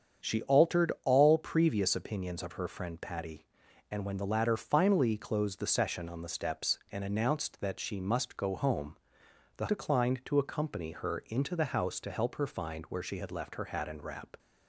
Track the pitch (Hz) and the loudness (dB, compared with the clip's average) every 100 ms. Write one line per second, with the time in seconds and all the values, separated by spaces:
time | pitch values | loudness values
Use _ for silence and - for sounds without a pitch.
0 | _ _ - 110 - 139 170 175 165 - | _ _ -4 -2 4 6 6 4 2 0
1 | - 131 147 156 - 160 165 110 95 92 | 4 6 8 6 2 2 4 4 0 0
2 | - 101 92 87 78 - 87 - 90 82 | -4 -4 -4 -4 -6 -4 -6 -4 -6 -6
3 | - 85 82 78 _ _ _ - _ 104 | -6 -6 -6 -12 _ _ _ -20 _ -4
4 | 98 98 98 110 113 113 - 151 165 190 | -4 -2 0 2 2 0 2 4 6 4
5 | 120 107 - 107 104 - 101 - 104 - | 4 2 0 0 0 -2 -2 0 0 -2
6 | 85 82 85 - 82 80 - - _ 101 | -6 -6 -8 -4 -4 -2 -4 -4 _ -6
7 | 98 101 117 147 - - 98 95 - 101 | -2 0 0 0 -4 -6 -6 -4 -6 -4
8 | 95 123 - - 98 92 139 90 73 - | 0 0 -2 -4 -4 0 0 0 -4 -12
9 | _ _ - _ _ - 104 - - 135 | _ _ -20 _ _ -6 -2 -2 2 2
10 | 123 127 - 143 139 - 151 90 80 - | 2 0 2 0 0 -4 -4 -4 -6 -4
11 | 90 85 - 117 139 165 147 120 92 - | -4 -4 -2 -2 0 0 0 0 0 -2
12 | - 90 120 - 143 - 82 80 80 92 | -6 -2 -2 0 -4 -2 -4 -6 -6 -6
13 | - 92 92 90 78 - 101 82 76 78 | -4 -6 -4 -6 -6 -6 -6 -4 -4 -6
14 | 78 71 - - _ _ | -8 -10 -12 -18 _ _